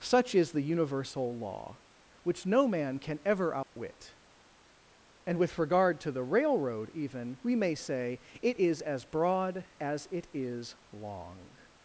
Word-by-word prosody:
Such 250 -1 +4
is 175 -4 +5
the 150 -3 0
universal 135 -5 -1
law, 105 -5 -9 0.5
which 175 +1 -2
no 255 +8 +6
man 150 - 0
can 150 +2 -6
ever 190 -6 +2
outwit, 135 0 -9 1.1
and 175 -1 0
with 175 -1 +1
regard 180 0 +4
to 155 - -3
the 130 -2 -3
railroad 125 - +2
even 130 -5 -7
we 245 +1 +2
may 190 -8 +2
say 125 -4 -4 0.2
it 240 +1 +1
is 170 -4 +3
as 135 -5 -4
broad 185 +3 +1 0.2
as 145 0 -3
it 175 -2 -5
is 120 -4 -6 0.2
long. 95 -4 -13
150 Hz, 145 wpm, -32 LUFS, 125-180 Hz, 1.1 s, no